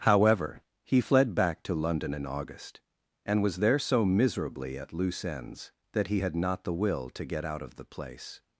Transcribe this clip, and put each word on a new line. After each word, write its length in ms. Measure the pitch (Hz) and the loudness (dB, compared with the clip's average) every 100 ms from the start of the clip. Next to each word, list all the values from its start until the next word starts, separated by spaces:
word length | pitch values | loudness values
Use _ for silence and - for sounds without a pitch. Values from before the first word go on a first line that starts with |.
However, 600 | 117 104 107 107 78 - _ _ | 6 6 6 4 -2 -10 _ _
he 160 | _ 131 | _ 2
fled 380 | - 131 131 | 6 4 4
back 260 | 95 90 80 | 2 0 0
to 120 | - | -4
London 380 | 82 80 80 76 | -2 0 0 -2
in 120 | 73 | -4
August, 540 | 69 71 69 80 - - _ _ _ _ | -4 -6 -8 -12 -18 -20 _ _ _ _
and 180 | - 104 | -2 0
was 140 | 101 90 | 0 2
there 220 | 104 143 | 2 2
so 260 | - 123 | 2 2
miserably 760 | 98 95 127 - 73 62 65 65 | 4 4 2 0 -6 -6 -8 -8
at 140 | 67 | -8
loose 320 | 82 92 - | -2 -2 -2
ends 480 | 90 71 57 57 - _ _ | -6 -8 -10 -14 -18 _ _
that 140 | 107 | -4
he 160 | 95 101 | 0 0
had 160 | 92 80 | 0 0
not 300 | 90 92 - | -2 -2 -4
the 80 | |
will 360 | 87 104 76 64 | -2 -2 -2 -6
to 120 | - | -10
get 220 | 82 78 78 | -6 -4 -4
out 160 | 78 | -8
of 140 | 67 - | -10 -14
the 100 | 65 | -16
place. 560 | - 67 64 - - _ | -12 -12 -12 -16 -18 _